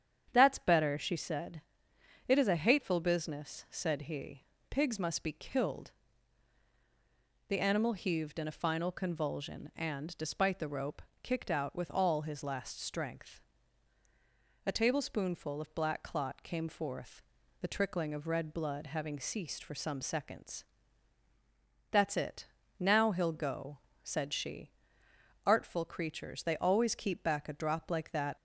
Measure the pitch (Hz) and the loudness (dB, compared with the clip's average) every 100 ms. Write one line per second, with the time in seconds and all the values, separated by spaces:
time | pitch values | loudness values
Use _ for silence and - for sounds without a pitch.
0 | _ _ _ 240 269 - - 165 151 143 | _ _ _ 8 8 8 6 6 6 0
1 | - 160 - 151 175 165 _ _ _ _ | -2 -4 -2 -4 -4 -12 _ _ _ _
2 | - - - 269 226 170 170 285 - 175 | -20 -16 2 4 6 4 6 4 4 2
3 | 170 175 160 147 151 - - - 170 143 | 4 2 0 -6 -8 -14 -12 -4 -2 -2
4 | 139 147 143 139 _ _ _ 254 294 208 | -2 -6 -6 -14 _ _ _ 2 2 2
5 | 170 - 160 - - 262 175 117 - _ | -2 0 -4 -6 -2 0 0 -2 -12 _
6 | _ _ _ _ _ _ _ _ _ _ | _ _ _ _ _ _ _ _ _ _
7 | _ _ _ _ _ 196 196 208 226 196 | _ _ _ _ _ 0 2 4 2 0
8 | 185 160 156 165 156 - 165 160 175 - | 0 0 -2 -4 -6 -2 -2 0 -2 -2
9 | 185 160 151 147 143 156 147 - 160 143 | -4 0 -2 -2 -6 -10 -12 -6 -4 -4
10 | 156 - 156 - 196 185 147 143 139 - | -6 -6 -8 0 0 0 -6 -4 -6 -8
11 | - _ - 247 - 156 143 - 175 - | -20 _ -4 -4 0 -2 -2 -4 -2 2
12 | 185 151 151 147 143 131 - - - 170 | 2 2 -2 -6 -4 -6 -6 -10 -8 -4
13 | 135 131 - - _ _ _ _ _ _ | -6 -8 -18 -20 _ _ _ _ _ _
14 | _ _ _ _ _ _ - - 233 277 | _ _ _ _ _ _ -4 2 2 2
15 | - 214 185 175 151 147 156 - 156 - | 0 -2 -2 -2 -4 -6 -6 -2 0 -2
16 | - 160 131 - - 170 160 - 151 131 | -4 -2 -2 -6 -6 -4 -4 -4 -4 -4
17 | 120 - _ _ _ _ 175 - 202 180 | -10 -18 _ _ _ _ -8 -2 0 0
18 | 151 151 156 165 156 165 151 143 151 156 | -2 -4 -2 -2 -2 -4 -2 -4 -4 -6
19 | 156 143 - 220 165 - - 143 165 139 | -4 -6 -4 -6 -6 -8 -8 -6 -4 -4
20 | - 156 - 90 - - - _ _ _ | -2 -4 -4 -14 -12 -14 -14 _ _ _
21 | _ _ _ _ _ _ _ _ _ 208 | _ _ _ _ _ _ _ _ _ 4
22 | 202 185 143 - - _ _ _ 180 214 | 4 0 -2 -6 -18 _ _ _ 4 6
23 | 220 180 170 160 143 113 131 143 _ _ | 4 2 0 0 -4 -4 -8 -12 _ _
24 | - - 143 - 143 147 - _ _ _ | -6 -4 -2 -4 -4 -8 -14 _ _ _
25 | _ _ _ _ - 214 - 175 165 - | _ _ _ _ 2 4 2 -4 -4 -4
26 | 160 - 151 139 - 160 180 202 233 - | -6 -6 -10 -4 -2 2 4 4 4 0
27 | 202 185 165 151 - 147 156 160 - 165 | -2 -2 -2 -2 -4 -4 -2 -2 -2 -4
28 | - 156 143 131 | -2 -2 -2 -4